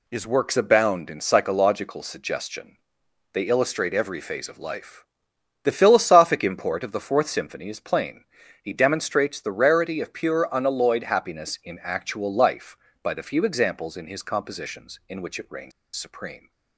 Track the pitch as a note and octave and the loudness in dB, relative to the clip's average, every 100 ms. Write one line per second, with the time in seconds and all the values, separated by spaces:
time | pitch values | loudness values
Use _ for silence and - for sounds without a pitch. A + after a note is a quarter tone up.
0 | _ A#2 G#2+ C3 A#2+ B2+ G#2 A2 A2 F#2 | _ -10 0 0 2 -2 4 6 6 -2
1 | D#2 D#2 - A2 G2+ G2 G2 G#2 G2+ - | -8 -10 4 4 4 2 2 2 -6 -10
2 | - D2+ - D2+ - - - _ _ _ | -12 -12 -8 -6 -6 -12 -14 _ _ _
3 | _ _ _ F#2+ F#2+ B2 B2 - F2+ F#2+ | _ _ _ -6 0 0 0 -2 -2 0
4 | G2 F2 - C#2+ C#2 C#2 D2+ G2 - - | -2 -6 -8 -10 -10 -12 -10 -10 -12 -20
5 | _ _ _ _ _ _ C#3+ - G3 A#3+ | _ _ _ _ _ _ -4 6 8 8
6 | - F3 E3+ D3 G2 F#2 F#2 D#2+ A#2 G2+ | 10 8 8 0 -2 -4 -4 -4 -4 -8
7 | - C#3 D3+ - D#2 C#2 F2+ G#2+ - E3+ | -2 -2 0 -6 -6 -12 -12 -12 -4 -4
8 | D#2+ - _ _ - _ - - C3 D#3 | -4 -12 _ _ -20 _ -12 2 2 2
9 | - D3 C#3+ - G#2+ G2 C3+ E3 E3 D#3+ | 0 0 0 -2 -8 2 2 4 0 -6
10 | A#2+ - D#3+ D#3+ E3 C3 C3+ C3 B2 A#2 | -8 -4 -2 0 0 0 -2 2 2 0
11 | - G2+ - D#2 D#2 - - E2+ F2 F#2 | 0 -2 -2 -10 -10 -12 -14 -14 -8 -6
12 | - A2 G2+ G2 B2 - - - _ _ | -6 -6 -4 2 2 2 -18 -20 _ _
13 | F2 D#2 - C#3+ G#3 B2 G#2 E2+ D#2+ F2+ | -6 -6 -4 -2 -2 0 -2 -2 -10 -10
14 | E2 G2 - G#2+ - G2 D#2 - - - | -12 -12 -6 -6 -6 -10 -10 -12 -18 -20
15 | _ F#2+ E2+ - - C#2 C2 _ _ - | _ -10 -8 -10 -12 -14 -16 _ _ -14
16 | - - F2 C2+ _ _ _ | -14 -14 -14 -14 _ _ _